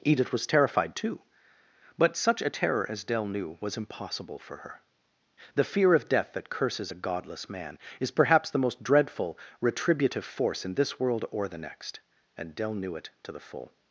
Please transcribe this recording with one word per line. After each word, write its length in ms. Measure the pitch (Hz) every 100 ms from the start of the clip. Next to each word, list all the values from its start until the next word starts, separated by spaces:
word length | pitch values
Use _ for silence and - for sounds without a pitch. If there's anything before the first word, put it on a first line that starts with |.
Edith 280 | 147 139 127
was 160 | 120 -
terrified 480 | 151 139 - 82
too, 260 | - 226 - _ _ _ _ _ _ - -
but 200 | 170 -
such 240 | - 233
a 80 | -
terror 380 | - 170 127 98
as 160 | 107
Dell 220 | - 117 104
knew 320 | 101 85 85
was 160 | 104 113
impossible 640 | 107 - 95 - 90 71
for 200 | - 69
her. 240 | - - _ _ _ _ _ _ -
The 100 | -
fear 300 | 135 202 185
of 140 | 165 -
death 240 | 123 90
that 160 | - -
curses 420 | - 127 - 95
a 60 |
godless 540 | 85 95 90 85 85 -
man 280 | 95 78 80 - -
is 120 | 127
perhaps 380 | - 127 160 -
the 100 | 139
most 240 | 127 -
dreadful 540 | 113 143 143 - 90 - - -
retributive 640 | 120 117 - 151 139 110
force 400 | - - 117 85
in 100 | 92
this 240 | 92 139 -
world 260 | 127 117 107
or 160 | 110 98
the 100 | 82
next, 420 | 76 - - - _ _ _
and 200 | - 82
Dell 180 | 78 110
knew 220 | 107 95
it 160 | 80 - _
to 80 | -
the 80 | 73
full. 340 | - 69 62 _ _